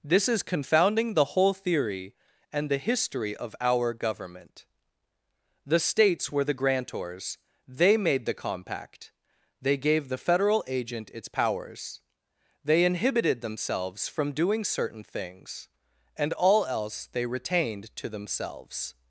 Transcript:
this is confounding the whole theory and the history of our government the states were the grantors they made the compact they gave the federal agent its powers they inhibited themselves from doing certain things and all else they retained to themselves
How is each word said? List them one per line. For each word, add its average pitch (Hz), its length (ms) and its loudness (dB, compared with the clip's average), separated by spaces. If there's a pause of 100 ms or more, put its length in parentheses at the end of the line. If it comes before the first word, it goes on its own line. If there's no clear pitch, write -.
this 160 240 4
is 233 140 2
confounding 202 720 2
the 151 240 4
whole 190 160 4
theory 107 600 -2 (360)
and 151 200 -2
the 139 80 2
history 131 560 -2
of 117 260 -8
our 123 320 2
government 101 720 -6 (960)
the 151 160 2
states 202 520 2
were 143 120 0
the 143 120 0
grantors 123 840 -2 (300)
they 170 300 4
made 143 280 0
the 117 80 0
compact - 760 -8 (500)
they 139 160 2
gave 147 320 2
the 127 80 -2
federal 196 480 2
agent 120 460 -4
its 113 160 -10
powers 104 720 -2 (640)
they 160 200 4
inhibited 180 580 2
themselves 104 680 -4
from 143 260 -2
doing 190 300 0
certain 110 400 -4
things 95 680 -10 (480)
and 156 160 0
all 190 320 4
else 113 420 -4
they 120 200 -4
retained 120 680 -4
to 120 120 -8
themselves 101 840 -8 (160)